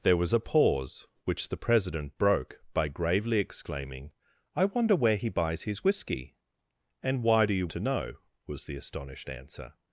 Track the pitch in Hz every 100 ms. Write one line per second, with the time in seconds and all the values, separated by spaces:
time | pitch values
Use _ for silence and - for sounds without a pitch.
0 | 95 90 87 110 - 156 123 67 65 -
1 | - _ - 87 - - - 117 92 78
2 | 73 _ 101 87 64 - - 82 78 71
3 | 82 95 113 110 - - - 71 67 67
4 | 71 _ _ _ _ - 196 247 226 180
5 | 117 104 113 90 82 85 - 101 190 -
6 | - 65 64 _ _ _ _ _ _ _
7 | 131 131 113 110 107 95 87 87 113 123
8 | 62 - _ _ - 73 - 69 - 73
9 | 69 65 - 64 67 - 62 _ _